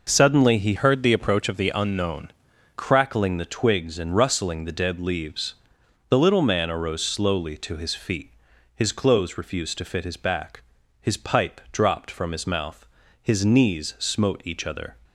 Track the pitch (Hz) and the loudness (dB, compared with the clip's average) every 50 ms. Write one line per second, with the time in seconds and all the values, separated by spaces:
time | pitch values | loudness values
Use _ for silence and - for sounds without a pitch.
0 | _ - - - 143 143 139 147 131 120 117 104 95 107 101 - - 135 139 131 | _ -2 4 6 6 6 8 6 6 6 4 4 0 -2 -2 2 2 2 2 4
1 | 127 123 113 101 - - 101 104 - - 95 98 95 95 - 107 104 101 98 95 | 2 2 2 2 2 0 0 0 0 -4 -4 -2 -2 -2 0 -2 -2 -2 -2 -2
2 | 90 85 78 71 - - _ _ _ _ _ _ _ _ _ - - - 135 135 | -2 -4 -4 -8 -12 -16 _ _ _ _ _ _ _ _ _ -14 0 2 4 4
3 | 135 - - 113 101 95 90 85 85 - - - - 117 104 92 82 82 80 87 | 4 2 0 0 0 0 0 -2 -4 -6 -4 2 2 4 4 2 -2 -6 -8 -6
4 | 82 82 87 104 127 135 - - 101 90 82 80 80 82 80 - 90 92 92 87 | -4 0 2 2 2 2 2 -2 -2 -4 -4 -6 -6 -8 -4 -2 -2 -2 -2 -2
5 | 87 90 90 85 78 76 - - - - - _ _ _ _ _ _ _ _ _ | -2 -2 -2 -2 -4 -8 -8 -8 -10 -10 -10 _ _ _ _ _ _ _ _ _
6 | _ _ 127 127 156 190 208 196 156 113 92 87 82 82 85 82 82 80 78 80 | _ _ 2 4 4 4 4 4 4 2 2 2 0 -2 -2 -4 -2 -4 -4 -4
7 | - - - - 101 101 98 92 82 78 78 78 - - 85 80 82 80 - - | -4 -6 -4 0 0 0 2 0 -2 -6 -8 -10 -10 -10 -8 -8 -6 -8 -8 -8
8 | - - 92 78 - - _ _ _ _ _ _ _ _ _ _ 113 101 - - | -6 -6 -6 -6 -8 -14 _ _ _ _ _ _ _ _ _ _ -4 -4 -4 0
9 | - 131 123 104 92 82 - - 85 - - 90 82 - - - 92 - - 92 | 4 4 4 4 2 -2 -6 -12 -10 -6 -6 -6 -4 -6 -8 -10 -10 -6 -6 -6
10 | 85 90 85 - - 92 90 78 78 - - - _ _ _ _ _ _ _ _ | -6 -6 -10 -4 -4 -2 -2 -2 -6 -12 -18 -20 _ _ _ _ _ _ _ _
11 | _ 117 101 - _ - - 123 95 - - - - - - - 107 98 90 - | _ -4 -4 -4 _ 0 0 0 0 0 -6 -16 -20 -10 -2 0 2 2 2 -2
12 | - - - - 92 85 82 78 - 95 90 80 76 78 - - - _ _ _ | -8 -18 -8 -8 -6 -6 -6 -6 -4 -4 -4 -4 -4 -8 -12 -16 -20 _ _ _
13 | _ _ _ _ _ - 113 95 98 104 117 135 131 104 87 78 76 - - _ | _ _ _ _ _ -2 0 2 4 4 6 6 4 4 0 -4 -8 -10 -10 _
14 | - - - - 107 98 87 - - 90 85 - - 78 76 - - - - - | -6 -4 -2 0 0 0 -2 -4 -8 -10 -8 -6 -8 -8 -8 -8 -12 -12 -16 -18
15 | _ _ | _ _